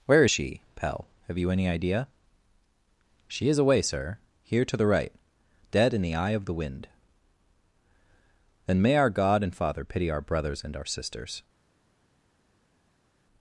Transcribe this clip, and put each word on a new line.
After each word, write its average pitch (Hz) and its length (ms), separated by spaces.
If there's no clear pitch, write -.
"Where 143 200
is 107 60
she, - 340
Pell? - 340
Have 87 100
you 90 140
any 92 160
idea?" 90 400
"She - 220
is 151 80
away, 135 240
sir, 73 380
here 120 220
to 123 120
the 107 100
right: 87 260
dead 117 220
in 107 80
the 82 140
eye 90 160
of 107 140
the 92 80
wind." 73 360
"Then 92 140
may 131 160
our 139 120
God 101 340
and 87 120
Father 76 300
pity 87 260
our 76 100
brothers 76 440
and 73 100
our 71 100
sisters!" - 580